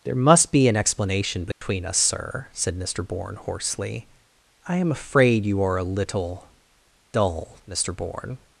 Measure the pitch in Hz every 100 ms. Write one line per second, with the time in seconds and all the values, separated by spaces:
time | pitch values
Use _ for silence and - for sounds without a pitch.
0 | 127 127 135 170 - 143 127 107 104 -
1 | 98 95 - 95 87 - - 95 90 -
2 | - - - - - - - 90 90 -
3 | 98 92 92 98 - 90 - - 101 110
4 | - _ _ _ _ _ - 175 175 139
5 | - 143 127 113 101 98 95 92 90 95
6 | 95 107 87 87 - _ _ _ _ _
7 | _ 113 98 82 - - - 92 - 92
8 | 90 - 107 131 _ _